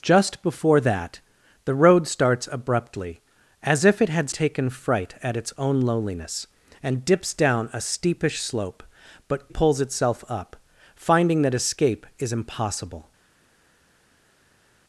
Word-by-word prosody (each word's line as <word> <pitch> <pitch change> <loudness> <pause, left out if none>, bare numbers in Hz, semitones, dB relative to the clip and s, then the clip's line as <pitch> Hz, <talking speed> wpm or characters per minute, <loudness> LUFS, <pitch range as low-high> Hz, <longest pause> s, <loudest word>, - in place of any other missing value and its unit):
Just 195 +3 +4
before 160 -3 +3
that, 95 - -2 0.5
the 135 - -1
road 170 +2 +7
starts 125 -2 +1
abruptly, 115 - -4 0.4
as 150 +6 +2
if 205 +2 +6
it 225 - +4
had 155 -4 -1
taken 145 -3 -1
fright 125 -7 -3
at 120 -2 -4
its 115 0 -6
own 135 -1 0
loneliness, 105 -9 -3 0.3
and 130 -2 -3
dips 190 +4 +1
down 120 -8 +2
a 120 - -7
steepish 165 - -1
slope, 105 -7 -5 0.5
but 140 0 -5
pulls 150 -2 +1
itself 130 -3 -1
up, - - -9 0.4
finding 165 -1 +3
that 135 -3 +2
escape 125 - 0
is 125 -4 -4
impossible. 110 -3 -6
135 Hz, 130 wpm, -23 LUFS, 120-155 Hz, 0.5 s, road